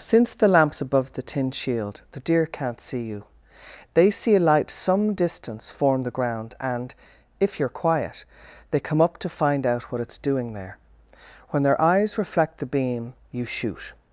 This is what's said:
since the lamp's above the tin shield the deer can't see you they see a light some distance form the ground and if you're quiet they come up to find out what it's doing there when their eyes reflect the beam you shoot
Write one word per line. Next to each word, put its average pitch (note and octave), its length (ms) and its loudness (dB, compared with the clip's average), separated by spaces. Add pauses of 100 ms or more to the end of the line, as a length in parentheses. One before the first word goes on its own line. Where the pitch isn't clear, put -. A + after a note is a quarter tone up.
since A#3 320 4
the - 140 4
lamp's D#3+ 340 4
above C3 320 0
the - 80 -8
tin C3 300 -4
shield A2+ 500 -4 (120)
the C3 80 -14
deer E3 260 2
can't B2 340 -6
see B2 220 -4
you G#2 220 -8 (680)
they F3+ 160 6
see G#3+ 240 2
a G3 60 6
light D#3 320 4
some G#3 420 0
distance - 560 -4
form C3+ 320 0
the B2 160 -4
ground A#2 420 -4
and B2+ 360 -6 (440)
if G3 200 -2
you're C3 180 -2
quiet D#3 480 -2 (460)
they D3 80 2
come D#3 200 -2
up E3+ 200 2
to F3 100 -6
find C#3+ 340 0
out A#2+ 280 -2
what A#2+ 100 -4
it's - 160 -8
doing B2+ 360 -2
there G2+ 260 -12 (680)
when C#3+ 140 0
their C#3 180 2
eyes F#3+ 360 2
reflect F3 420 -2
the C3 140 -6
beam B2 420 -2 (180)
you B2 120 -4
shoot - 480 -6 (200)